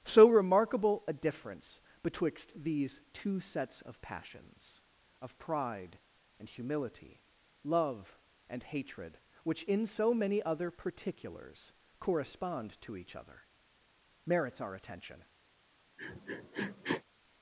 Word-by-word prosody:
So 220 -3 +13
remarkable 210 0 +6
a 160 - 0
difference 155 +1 -5 0.2
betwixt - - -3
these 145 -4 -1
two 195 -2 -2
sets 175 - -3
of - - -17
passions - - -11 0.4
of 130 - -13
pride 120 - -4 0.4
and - - -15
humility, 130 -1 -6 0.4
love 145 - 0 0.3
and 125 -1 -8
hatred, 130 - -8 0.2
which 160 0 -2
in 200 +5 +2
so 220 +2 +3
many 205 -1 +2
other 170 +2 -1
particulars 175 0 -8 0.3
correspond 165 - -3
to 115 - -11
each 90 - -13
other, - - -16 0.8
merits 165 -7 +1
our 95 - -6
attention. 95 - -14
160 Hz, 105 wpm, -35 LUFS, 130-195 Hz, 0.8 s, So